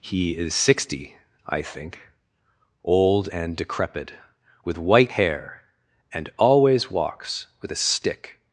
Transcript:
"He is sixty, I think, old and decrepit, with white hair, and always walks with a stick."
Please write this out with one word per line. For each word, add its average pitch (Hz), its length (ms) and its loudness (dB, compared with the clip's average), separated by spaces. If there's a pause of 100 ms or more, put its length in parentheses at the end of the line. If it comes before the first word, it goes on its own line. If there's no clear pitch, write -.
"He 90 320 -2
is 82 200 -4
sixty, - 600 0 (300)
I 76 160 -4
think, - 380 -12 (840)
old 95 460 4
and 85 300 -6
decrepit, 82 560 -6 (500)
with 85 160 -4
white 107 340 4
hair, 76 520 -2 (500)
and 80 260 -10
always 135 520 4
walks - 560 -6 (160)
with - 100 -12
a - 40 -8
stick." - 640 -6 (120)